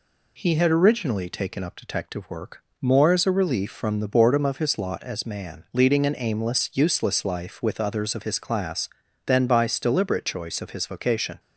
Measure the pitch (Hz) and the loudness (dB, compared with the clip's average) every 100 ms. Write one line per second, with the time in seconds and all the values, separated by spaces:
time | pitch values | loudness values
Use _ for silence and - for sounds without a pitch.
0 | _ _ _ - 175 156 170 165 190 233 | _ _ _ -4 0 2 4 6 6 4
1 | 151 104 90 - 95 - 90 - - 117 | -2 -2 -4 -4 -6 -4 -8 -8 -8 -6
2 | - 110 - 85 92 - _ _ 127 131 | -6 -10 -8 -12 -12 -16 _ _ 2 4
3 | 156 180 196 185 185 113 101 - 107 107 | 6 4 2 0 0 -2 -4 -4 -2 -2
4 | 104 120 113 143 143 131 156 - 92 92 | 0 4 4 4 -2 -2 -4 -2 -4 -6
5 | 127 107 117 104 90 78 _ 123 127 143 | -8 -8 -6 -8 -8 -12 _ 2 4 4
6 | 143 147 117 107 113 120 - 127 160 - | 0 -2 -2 -2 0 0 -2 2 2 4
7 | 104 - 98 90 87 - 113 - 104 107 | 2 0 -2 -4 -6 -2 -2 0 -2 -2
8 | 107 110 110 - - 113 85 82 - _ | -4 -4 -4 -6 -2 -2 -2 -6 -8 _
9 | _ _ - 131 127 117 117 - 123 143 | _ _ 0 2 4 2 2 0 0 0
10 | 196 95 - 90 82 - 98 98 - 95 | 0 -2 -2 -6 -6 -6 -6 -8 -8 -4
11 | 123 113 - 85 _ | -2 0 -2 -10 _